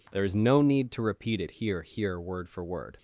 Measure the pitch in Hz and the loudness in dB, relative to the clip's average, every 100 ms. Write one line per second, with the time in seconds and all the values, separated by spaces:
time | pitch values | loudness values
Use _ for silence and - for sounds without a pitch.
0 | - 98 98 101 113 139 147 139 127 - | -6 -2 0 2 4 6 6 4 0 -2
1 | 110 98 117 107 82 - 110 90 80 - | -4 -2 -4 -2 -4 -4 -4 -4 -6 -4
2 | 101 90 87 90 87 - 87 87 55 - | -4 -2 -6 -6 -8 -10 -6 -6 -8 -14